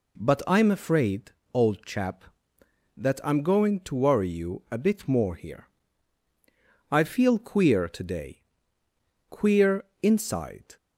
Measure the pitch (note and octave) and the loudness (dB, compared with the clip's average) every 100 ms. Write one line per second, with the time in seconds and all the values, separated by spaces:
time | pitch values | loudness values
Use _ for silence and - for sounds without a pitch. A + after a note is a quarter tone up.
0 | _ - A2+ C#3 - F#3+ A3 G3 - D#3+ | _ -6 -2 -2 0 2 2 0 0 0
1 | A2 G2 - _ _ B2+ A2+ G2 - - | 0 -2 -10 _ _ 0 0 0 -8 -6
2 | F#2+ - - _ _ _ _ _ _ - | -6 -8 -20 _ _ _ _ _ _ -6
3 | B2+ C3+ - D3 D3+ G3+ G#3 G3 - C3 | -4 -4 -2 -2 0 0 0 -2 -6 0
4 | C3+ B2+ F#2+ E2+ E2+ G2 _ A#2 E3 G#3 | 2 2 0 -4 -8 -8 _ -4 -4 -4
5 | - B2+ G2+ F2 D#2+ C2+ _ _ _ _ | -2 0 0 -6 -14 -16 _ _ _ _
6 | _ _ _ _ _ _ _ _ _ D3 | _ _ _ _ _ _ _ _ _ 0
7 | D#3+ - B3+ A3+ - G3+ E3+ G2+ E2+ - | 0 2 2 2 0 2 4 4 0 -8
8 | F2 F2 C#2 - _ _ _ _ _ _ | -8 -8 -8 -16 _ _ _ _ _ _
9 | _ _ _ - G#3 G#3 G3 G3 - _ | _ _ _ -2 2 4 4 2 -6 _
10 | G#3 A3 - F2 C2+ G1+ _ - _ | 2 2 0 -8 -8 -16 _ -20 _